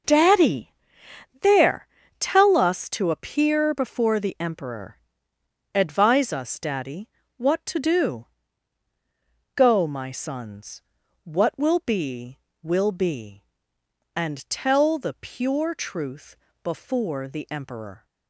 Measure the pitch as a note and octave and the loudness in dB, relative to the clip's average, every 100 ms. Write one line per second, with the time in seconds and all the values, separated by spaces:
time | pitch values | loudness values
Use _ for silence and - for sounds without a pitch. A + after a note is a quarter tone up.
0 | - D4 E4+ G4+ C#4+ C3+ - _ _ _ | 4 4 6 6 4 2 -8 _ _ _
1 | - - - _ G4 G4+ G#3 - - _ | -20 -20 -20 _ 4 6 4 2 -12 _
2 | _ _ - F#4+ G4+ F4 F3+ F#3 - - | _ _ 2 6 6 6 2 0 -8 -2
3 | F3+ D#3 - - D4+ D4+ D4+ D4 B3 - | -2 -2 -4 0 0 2 0 -2 -6 -2
4 | A3+ G#3+ G3 - E3+ D#3+ B2+ A2+ F#2+ - | 0 0 -2 -4 -8 -6 -8 -8 -12 -16
5 | _ _ _ _ _ _ _ G3 E3+ - | _ _ _ _ _ _ _ -2 -2 2
6 | G#3+ C4 C4+ C#3+ A#2+ - D3+ C3+ B2+ D#3+ | 4 4 0 -6 -8 -8 -6 -6 -6 -12
7 | A3 _ _ _ B3+ D#4+ - - D4 F4+ | -14 _ _ _ -2 0 -4 -4 0 0
8 | B3+ A#2+ - _ _ _ _ _ _ _ | 0 -4 -14 _ _ _ _ _ _ _
9 | _ _ _ _ _ - B3+ G#3+ D#3+ C#3 | _ _ _ _ _ 4 4 6 0 -4
10 | C3 C3 - C3 A2+ G2+ - - _ _ | -8 -8 -8 -8 -10 -14 -16 -20 _ _
11 | _ _ - D#3 A3+ - D4+ E4+ - G#3 | _ _ -6 0 0 0 0 0 0 -2
12 | C#3+ B2 B2 C3 _ _ D#3 F3+ G#3 F3+ | -4 -8 -12 -16 _ _ -4 0 0 0
13 | F3+ C3+ G#2+ G2+ _ _ _ _ _ _ | -4 -4 -12 -20 _ _ _ _ _ _
14 | _ - E3 C#3+ - - C4+ C#4 D4+ D#4+ | _ -6 -6 -6 -10 -4 2 4 4 2
15 | E3 - - - B3+ C#4+ D#4+ D#4+ - F3 | -4 -8 -18 -4 -2 0 -2 -6 -8 -6
16 | C#3 C#3+ - _ _ _ F3 D#3+ _ B3+ | -8 -8 -18 _ _ _ -8 -8 _ -4
17 | G#3 C#3 C3+ D3 - D3+ C3+ A#2+ G#2+ F#2 | -2 -6 -6 -10 -8 -10 -8 -10 -12 -14
18 | _ _ | _ _